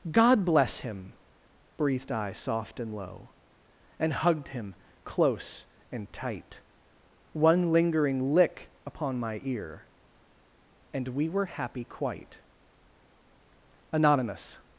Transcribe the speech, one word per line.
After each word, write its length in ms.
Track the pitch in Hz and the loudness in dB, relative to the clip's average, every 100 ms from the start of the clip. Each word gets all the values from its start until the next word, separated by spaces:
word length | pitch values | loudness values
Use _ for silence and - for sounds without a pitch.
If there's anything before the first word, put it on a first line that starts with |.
| 165 | 2
"God 360 | 160 233 247 | 4 6 4
bless 340 | 175 156 123 - | 4 4 4 -2
him," 340 | 127 101 92 - _ _ _ _ _ - | -6 -8 -10 -18 _ _ _ _ _ -2
breathed 340 | 147 131 - | 0 0 -2
I 200 | 117 101 | -4 -4
soft 480 | - - 113 110 - | -6 -4 -4 -4 -8
and 120 | 113 | -8
low, 420 | 107 92 95 110 _ _ _ _ _ _ - | -6 -8 -12 -18 _ _ _ _ _ _ -4
And 140 | 160 | -2
hugged 340 | 143 175 160 143 | 2 0 0 -4
him 260 | 123 101 - _ _ | -10 -10 -14 _ _
close 640 | - - 151 107 - - - _ _ | -8 2 2 2 -6 -12 -14 _ _
and 200 | 120 101 | -10 -10
tight. 500 | - 131 98 - - _ _ _ _ _ _ _ | -8 -8 -8 -12 -20 _ _ _ _ _ _ _
One 360 | 151 160 175 175 | 4 6 6 4
lingering 640 | 165 170 160 147 135 131 | 4 4 2 2 2 2
lick 380 | 156 175 - - _ - | 4 4 2 -20 _ -16
upon 340 | - 143 127 | -6 -4 -2
my 200 | 117 107 | -4 -6
ear 440 | 135 120 82 87 - _ _ _ _ _ _ _ _ _ _ | -4 -4 -6 -12 -18 _ _ _ _ _ _ _ _ _ _
And 160 | 139 127 | -6 -4
we 180 | 127 160 | -2 0
were 180 | 190 190 | 0 -4
happy 380 | - 127 127 | -4 -6 -6
quite. 560 | 120 - 135 90 - - _ _ _ _ _ _ _ _ _ _ _ _ _ _ _ | -10 -4 -4 -4 -12 -20 _ _ _ _ _ _ _ _ _ _ _ _ _ _ _
ANONYMOUS. 680 | 156 151 143 117 87 - - _ | 2 4 4 0 -6 -12 -16 _